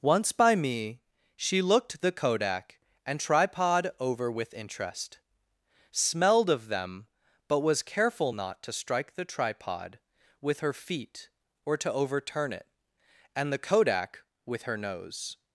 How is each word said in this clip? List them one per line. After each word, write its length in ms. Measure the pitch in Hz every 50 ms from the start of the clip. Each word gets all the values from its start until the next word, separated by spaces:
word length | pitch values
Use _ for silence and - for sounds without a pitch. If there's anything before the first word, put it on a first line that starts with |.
| -
Once 280 | 143 165 202 214 -
by 240 | - - 233 233 226
me, 440 | 190 151 131 120 117 110 107 117 - _ _ _ _ _ _ _
she 260 | - - - 190 190
looked 400 | 185 180 202 254 - - - -
the 100 | - 185
kodak 680 | 180 - - 127 117 104 104 98 92 92 - - - _ _ _ _ _ _
and 140 | 131 139 156
tripod 680 | - - 151 156 185 196 - 185 185 175 175 175 175 - - _
over 320 | 127 131 123 117 127 120
with 200 | 117 113 113 -
interest, 680 | - 113 107 101 - - 101 90 - - - - - _ _ _ _ _ _ _ _ _ _ _ _ _ _ _
smelled 580 | - - - - - 165 175 196 220 233 226 180
of 200 | 151 120 110 110
them, 360 | 107 95 92 92 92 95 110 _ _ _ _ _ _ _ _ _
but 100 | 147 147
was 220 | 147 156 151 -
careful 500 | - - - 202 220 240 - - 165 131
not 320 | 113 104 98 95 95 _
to 100 | - -
strike 440 | - - - - 127 123 147 - _
the 100 | - 180
tripod 720 | - - - 127 113 107 _ - - 90 87 90 90 107 - _ _ _ _ _ _ _ _
with 180 | 139 147 147 -
her 140 | 160 147 135
feet 560 | - - - 185 143 113 _ - - - _ _ _ _ _ _ _ _
or 140 | 147 151 151
to 120 | - 165
overturn 600 | 117 135 143 131 139 139 135 - - 151 147 135
it 140 | 101 87 - _ _ _ _ _ _ _ _ _ _ _ _ _ _
and 180 | 135 143 147
the 60 | 139 135
kodak 640 | - - 185 220 214 135 101 90 90 - - - _ _ _ _ _
with 200 | - 120 110 -
her 120 | 127 113
nose. 600 | 107 104 101 95 87 92 85 - - - - - _ _ _